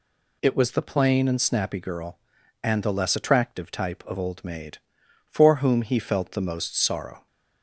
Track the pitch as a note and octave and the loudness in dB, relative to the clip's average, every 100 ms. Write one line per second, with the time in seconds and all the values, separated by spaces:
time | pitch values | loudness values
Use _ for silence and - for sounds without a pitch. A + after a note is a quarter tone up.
0 | _ _ _ _ C3+ - B2 - - C#3+ | _ _ _ _ 0 2 0 0 -2 2
1 | C3+ C3 C3 B2+ - A#2 F#2+ G2 F#2 E2+ | 2 4 2 0 0 0 -2 -4 -6 -6
2 | E2+ - _ _ _ _ A#2 G#2+ G#2+ G2 | -8 -12 _ _ _ _ 0 0 0 0
3 | F#2+ G#2+ - C3 A#2+ - E2 - F#2 F2 | 0 -2 2 2 2 -8 -10 -6 -6 -6
4 | - G2 F#2 F2+ F#2 E2+ D#2 - _ _ | -8 -4 -4 -6 -8 -10 -10 -16 _ _
5 | _ _ _ - D#3 C#3+ C3+ A#2+ G#2+ B2 | _ _ _ 6 6 6 2 2 0 -2
6 | - G2 F2+ - F#2 E2+ - - - E2+ | 0 -2 -2 -4 -4 -4 -6 -4 -2 -4
7 | C2+ - _ _ _ _ | -8 -16 _ _ _ _